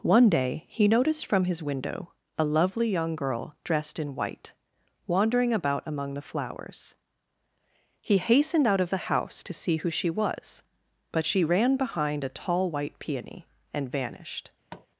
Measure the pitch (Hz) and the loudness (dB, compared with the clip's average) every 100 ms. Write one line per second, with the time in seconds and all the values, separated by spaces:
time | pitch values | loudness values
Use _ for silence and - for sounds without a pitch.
0 | 165 214 233 160 127 147 - - 208 226 | 6 8 8 6 0 -4 -8 2 4 4
1 | 269 311 - 190 180 165 147 135 147 - | 2 0 0 0 2 -2 -2 -2 -4 -6
2 | - _ _ - 151 151 185 226 233 180 | -8 _ _ -2 2 4 2 2 0 0
3 | 165 156 135 117 139 - - 156 151 - | -2 -2 -2 -2 -6 -12 -2 -2 -2 -6
4 | 147 135 107 - - _ _ _ _ _ | -6 -4 -4 -6 -18 _ _ _ _ _
5 | - 175 220 247 247 220 147 143 - 147 | -2 2 2 2 2 2 0 -2 -2 -4
6 | 139 139 - 156 127 - - - - _ | -4 -6 -6 -6 -6 -8 -10 -12 -18 _
7 | _ _ _ _ _ _ _ _ _ _ | _ _ _ _ _ _ _ _ _ _
8 | - 196 - 254 - 320 247 196 180 185 | 0 0 6 4 4 2 4 2 0 -2
9 | - 139 - - - 143 - 160 165 - | 0 -2 -2 -10 -10 -6 -2 0 0 -2
10 | 170 175 202 - - - _ _ _ _ | -2 0 -2 -4 -10 -18 _ _ _ _
11 | _ 165 156 196 160 180 247 269 262 170 | _ -2 0 0 2 2 2 2 -2 -2
12 | 151 147 139 - - 175 185 151 147 _ | -2 -2 -4 -6 -2 -2 0 -2 -6 _
13 | - 135 - - - _ _ 147 131 139 | -6 -6 -6 -14 -16 _ _ -6 -2 -2
14 | 120 117 165 - - _ _ - _ | -4 -8 -12 -12 -14 _ _ -20 _